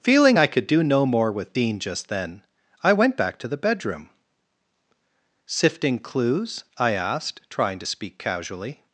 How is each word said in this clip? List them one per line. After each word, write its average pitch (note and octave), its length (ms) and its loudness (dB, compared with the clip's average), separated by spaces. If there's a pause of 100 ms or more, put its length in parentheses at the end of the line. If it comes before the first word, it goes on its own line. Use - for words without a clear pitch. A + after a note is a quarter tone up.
Feeling C4 380 6
I D3+ 100 6
could B2+ 180 0
do D#3 160 4
no C#3 240 2
more A2+ 280 2
with G2+ 220 -8
Dean A2+ 260 0
just F2+ 300 -8
then, F#2 340 -6 (400)
I F#3 100 4
went A#3 240 2
back F#2 220 -2
to A#2 100 -8
the C#3 80 -4
bedroom. B2+ 540 -4 (1400)
"Sifting D3+ 520 0
clues?" C#3 680 -2 (120)
I A#2+ 140 0
asked, G2+ 580 -4
trying G2 300 -4
to F2+ 80 -10
speak - 340 -10
casually. F#2+ 640 -8 (120)